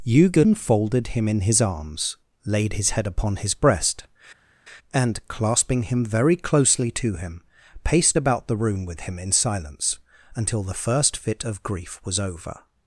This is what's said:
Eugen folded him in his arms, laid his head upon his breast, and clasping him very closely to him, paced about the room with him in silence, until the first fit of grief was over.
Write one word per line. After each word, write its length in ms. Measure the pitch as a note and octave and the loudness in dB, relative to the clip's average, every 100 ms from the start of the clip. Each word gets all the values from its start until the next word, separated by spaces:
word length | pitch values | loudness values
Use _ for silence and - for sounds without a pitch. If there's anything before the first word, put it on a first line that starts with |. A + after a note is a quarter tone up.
Eugen 520 | - B2 F#3 F3 G#3+ | 4 6 6 6 4
folded 520 | G#3 - G#2+ G#2+ B2 A#2 | 2 2 2 2 0 0
him 200 | A#2 G#2+ | -2 0
in 140 | G#2+ | 2
his 200 | F#2+ A2+ | 2 2
arms, 560 | A2 D#2+ D2+ D2+ - - _ _ | 2 0 -8 -6 -8 -8 _ _
laid 300 | - G#2 G#2+ | -2 0 0
his 180 | - G2+ | 0 0
head 140 | - | 0
upon 300 | G2+ - G#2+ | -2 -2 -2
his 180 | G2 G2+ | -2 -4
breast, 540 | - D3 F2+ - - - _ - - _ _ - - _ | 2 4 4 0 -4 -14 _ -20 -20 _ _ -20 -20 _
and 280 | C#3 B2 G#2 - | 0 0 -2 -8
clasping 540 | - A2 A#2+ - B2+ | -2 0 0 0 -2
him 220 | G#2+ B2 | 0 0
very 300 | A2+ A2+ C#3+ | 0 2 2
closely 560 | F3 - D3+ C3 - A#2+ | 2 2 2 4 2 -2
to 240 | - A#2+ | -2 -4
him, 300 | E2 F#2 E2+ _ _ - - | -4 -8 -10 _ _ -20 -6
paced 340 | - D#3+ - E3 | 0 2 4 2
about 300 | C3+ A#2+ - | 0 -2 -2
the 100 | A2 | -2
room 300 | A2+ G2 F2+ | 0 -2 -6
with 140 | E2 | -8
him 180 | - F2+ | -10 -8
in 120 | F#2+ | -2
silence, 680 | - B2 G2+ D2+ C#2 - - _ _ - | 0 0 -4 -8 -8 -6 -6 _ _ -12
until 280 | - G2+ A2 | -6 -4 -2
the 180 | F#2+ - | -4 -6
first 380 | - C3+ C#3+ - | -2 0 0 -2
fit 260 | - A2 | -6 -4
of 180 | A#2+ G2+ | -6 -8
grief 380 | - F#2 E2+ - | -6 -8 -8 -12
was 160 | - F#2+ | -6 -4
over. 440 | G2 E2 - - _ _ | -6 -8 -12 -14 _ _